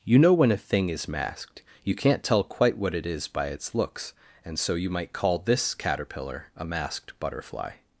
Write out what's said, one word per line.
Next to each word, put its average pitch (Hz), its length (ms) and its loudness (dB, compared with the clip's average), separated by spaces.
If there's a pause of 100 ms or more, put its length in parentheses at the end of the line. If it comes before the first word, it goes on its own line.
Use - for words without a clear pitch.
You 113 140 6
know 170 160 8
when 151 180 6
a 101 60 2
thing 98 320 0
is 78 180 -6
masked - 540 -8 (220)
you 98 120 0
can't - 280 2
tell 104 200 2
quite - 340 0
what 92 180 -2
it 80 100 -6
is 82 220 -4
by 71 200 -4
its - 280 -10
looks - 380 -4 (300)
and 78 140 -8
so - 160 -2
you 90 160 -2
might 87 240 -6
call 90 260 0
this 117 340 0
caterpillar 71 720 -6 (100)
a 90 80 -6
masked 82 540 -6
butterfly." - 520 -8 (300)